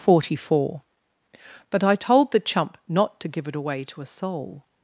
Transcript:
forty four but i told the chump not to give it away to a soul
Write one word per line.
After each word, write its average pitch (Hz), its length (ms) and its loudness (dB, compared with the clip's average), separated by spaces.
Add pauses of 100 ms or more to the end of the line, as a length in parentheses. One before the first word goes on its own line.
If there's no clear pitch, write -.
forty 160 440 2
four 143 360 -2 (880)
but 190 140 4
i 196 120 4
told 254 380 2
the 220 80 2
chump - 380 -4 (100)
not 185 320 0
to - 80 -10
give 151 220 -8
it 147 60 -12
away 143 280 -6
to - 160 -16
a 139 60 -14
soul 147 580 -10 (200)